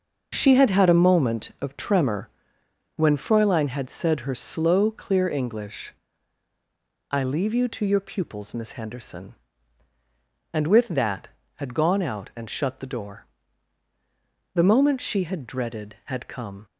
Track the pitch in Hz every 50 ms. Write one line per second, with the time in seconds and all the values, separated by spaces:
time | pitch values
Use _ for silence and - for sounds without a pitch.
0 | _ _ _ _ _ _ - - - 269 262 254 277 214 190 202 190 175 170 170
1 | 175 180 185 170 135 117 117 110 - - - _ 147 135 - - - - 208 185
2 | 151 120 104 98 - _ _ _ _ _ _ _ _ _ _ _ _ _ _ -
3 | 156 151 151 139 - - 220 214 214 208 185 160 147 135 120 139 131 - - -
4 | - 165 160 135 117 135 127 - - - - 160 160 165 175 190 208 220 214 -
5 | - - 190 185 185 180 151 143 127 120 110 107 104 101 - - - - _ _
6 | _ _ _ _ _ _ _ _ _ _ _ _ _ _ _ _ _ _ _ _
7 | _ _ - 139 135 127 135 160 190 214 220 247 247 233 - - 214 196 202 196
8 | 196 - - - 180 _ - 104 101 - - 117 113 - - - 113 110 113 123
9 | - - - 92 95 98 120 _ _ _ _ _ _ _ _ _ _ _ _ _
10 | _ _ _ _ _ _ _ _ _ _ - 156 151 160 196 226 240 - 165 139
11 | 120 107 98 - - - _ _ _ _ _ - 143 131 120 - 151 170 196 202
12 | 185 135 110 104 95 - _ 117 113 107 - - 147 131 - _ - 127 - 117
13 | 101 104 101 - _ _ _ _ _ _ _ _ _ _ _ _ _ _ _ _
14 | _ _ _ _ _ _ _ _ _ _ _ 180 170 190 214 262 285 294 277 254
15 | - - - 202 180 156 190 160 127 113 - 131 120 117 120 110 104 104 - _
16 | _ - 135 123 - - - - 117 104 98 98 104 _ _